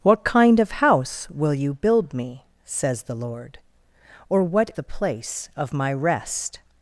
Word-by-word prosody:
What 210 +2 +5
kind 235 -1 +6
of 215 -3 +1
house 135 - +2
will 150 0 -1
you 140 0 -2
build 210 0 +2
me?' 125 +1 -8 0.2
says 120 - -3
the 125 - -9
Lord; 120 0 -10 0.7
'or 195 0 +4
what 210 +5 +1
the - - -7
place 175 - -6
of 150 -3 -5
my 135 -2 -2
rest? 165 +5 -2
145 Hz, 160 wpm, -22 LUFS, 130-210 Hz, 0.7 s, kind